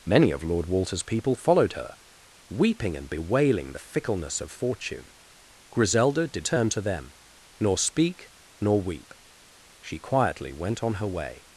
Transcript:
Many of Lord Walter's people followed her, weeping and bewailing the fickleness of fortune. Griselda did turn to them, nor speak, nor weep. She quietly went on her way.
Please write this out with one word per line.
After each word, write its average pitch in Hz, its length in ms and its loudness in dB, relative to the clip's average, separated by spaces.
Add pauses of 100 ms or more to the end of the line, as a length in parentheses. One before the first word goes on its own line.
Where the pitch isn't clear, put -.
Many 110 260 6
of 71 120 -4
Lord 85 220 0
Walter's 92 380 0
people 113 320 0
followed 160 380 4
her, 64 220 -10 (540)
weeping 113 480 0
and 71 120 -10
bewailing 85 640 0
the - 320 -8
fickleness 87 360 -4
of 73 120 -8
fortune. - 600 -6 (600)
Griselda 117 560 2
did - 200 -8
turn 117 260 0
to 110 100 -4
them, 92 320 -4 (460)
nor 98 180 2
speak, - 540 -2 (300)
nor 104 200 4
weep. 87 340 -8 (640)
She - 180 -10
quietly 85 540 -2
went 87 300 -4
on 113 120 -2
her 101 120 -4
way. 80 380 -8 (120)